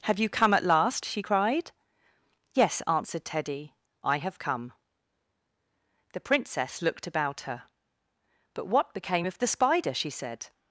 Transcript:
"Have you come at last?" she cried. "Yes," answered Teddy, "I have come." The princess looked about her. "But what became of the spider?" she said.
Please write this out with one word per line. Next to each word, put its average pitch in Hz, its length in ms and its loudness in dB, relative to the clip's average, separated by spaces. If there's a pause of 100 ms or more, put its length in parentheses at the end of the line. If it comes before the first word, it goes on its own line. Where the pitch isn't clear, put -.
"Have 208 120 2
you 220 120 0
come 220 260 4
at - 80 2
last?" 175 420 4
she - 160 -6
cried. 214 540 0 (800)
"Yes," 220 280 4
answered 160 420 -2
Teddy, 147 500 -6 (260)
"I 139 180 2
have 180 200 -6
come." 123 320 -4 (1400)
The 190 80 -8
princess - 600 -2
looked - 240 -2
about 147 360 -4
her. 123 240 -8 (880)
"But - 140 -8
what 226 260 2
became 180 340 -2
of 185 140 -6
the 247 80 2
spider?" 247 480 2
she - 160 -4
said. 117 400 -10 (200)